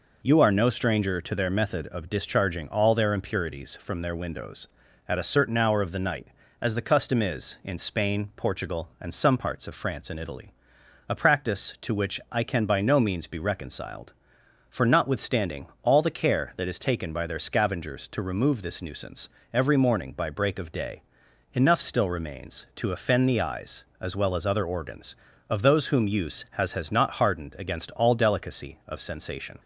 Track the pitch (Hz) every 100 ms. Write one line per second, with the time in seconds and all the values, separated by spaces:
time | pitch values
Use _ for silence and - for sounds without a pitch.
0 | _ _ 117 156 117 98 120 - 120 110
1 | 98 92 - 98 92 98 107 90 73 90
2 | 82 101 - 120 98 85 76 104 110 113
3 | 107 101 - 101 82 69 65 - - 87
4 | 87 85 87 71 50 50 - _ _ _
5 | - 90 - 147 120 117 113 107 92 95
6 | 92 73 - _ _ _ 117 110 - 147
7 | - 123 101 71 - - - 87 - 113
8 | 101 101 104 - 110 92 85 85 78 _
9 | 87 - 147 127 - 67 - - 98 78
10 | - 80 80 67 - _ _ _ - -
11 | - 117 160 143 117 101 - - - 104
12 | 98 - - 117 117 120 104 98 107 143
13 | 107 90 - 82 92 95 65 - 53 53
14 | - _ _ _ _ _ _ - 120 160
15 | 127 127 - 123 95 71 - _ 120 143
16 | 160 - 151 92 69 - 90 90 - 120
17 | 82 80 82 80 - 117 104 92 80 67
18 | - - 92 92 139 127 87 - 82 -
19 | - 50 - _ _ 120 131 143 127 107
20 | 67 78 82 76 101 95 82 87 62 52
21 | _ _ _ _ _ 127 143 170 - 123
22 | 95 87 78 67 62 - - - 104 90
23 | - 123 127 117 80 57 50 - - _
24 | 92 95 98 90 98 101 87 90 71 50
25 | - - - _ _ 107 135 151 - 139
26 | 104 104 78 - - - 95 92 85 110
27 | 131 - 110 87 73 - 90 85 - -
28 | 117 117 110 98 90 - 69 - - 78
29 | - 78 - 67 - -